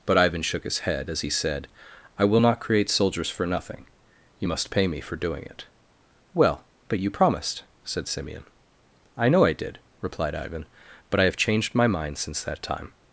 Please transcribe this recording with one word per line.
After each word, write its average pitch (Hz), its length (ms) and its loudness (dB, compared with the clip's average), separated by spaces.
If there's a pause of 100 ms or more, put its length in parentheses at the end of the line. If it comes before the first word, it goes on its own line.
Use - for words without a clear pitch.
But 92 120 4
Ivan 87 240 4
shook - 220 -4
his - 160 -6
head 71 300 -4
as 78 120 -4
he 73 80 -6
said: 73 380 -4 (500)
"I 101 80 4
will 104 140 4
not 117 220 4
create 104 280 2
soldiers 87 400 0
for - 180 -4
nothing; 87 400 -6 (520)
you 95 100 -4
must - 240 -4
pay 98 160 2
me 76 140 -4
for - 160 -10
doing 80 260 -6
it." - 240 -18 (680)
"Well, 95 320 2 (220)
but 98 140 -2
you 98 100 0
promised," 104 540 2 (180)
said - 240 -6
Simeon. - 380 -8 (720)
"I 120 120 2
know 165 160 6
I 80 100 4
did," - 260 -8 (200)
replied 78 360 -4
Ivan; 78 300 -8 (440)
"but 95 80 2
I 95 60 6
have 90 100 2
changed - 400 0
my 120 140 4
mind 76 280 -2
since - 280 -8
that - 180 -8
time." - 300 -6 (200)